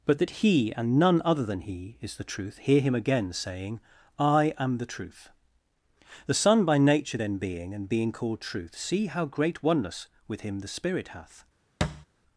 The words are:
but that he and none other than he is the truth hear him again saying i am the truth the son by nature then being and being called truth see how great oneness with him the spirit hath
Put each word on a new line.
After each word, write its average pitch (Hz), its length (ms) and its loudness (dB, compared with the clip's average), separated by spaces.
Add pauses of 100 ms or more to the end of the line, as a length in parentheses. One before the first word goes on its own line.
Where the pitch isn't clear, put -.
but 143 140 2
that - 220 -2
he 147 320 4
and 120 240 0
none 170 260 6
other 156 220 2
than 98 160 -4
he 95 400 -12
is - 160 -10
the 101 60 -10
truth 101 360 -8
hear 139 220 4
him 131 140 0
again 113 380 0
saying 95 460 -8 (380)
i 151 400 4
am 131 200 -2
the 120 80 -6
truth - 440 -14 (960)
the 139 80 -2
son 214 320 6
by 156 120 4
nature 143 400 4
then 104 220 -2
being 92 360 -6
and 101 140 -8
being 113 240 0
called 113 280 -6
truth - 360 -8
see 202 300 -2
how 165 200 -4
great 151 360 -4
oneness 139 460 0 (200)
with 107 140 -8
him 101 180 -6
the 98 80 -10
spirit 170 420 -6
hath - 340 -18 (920)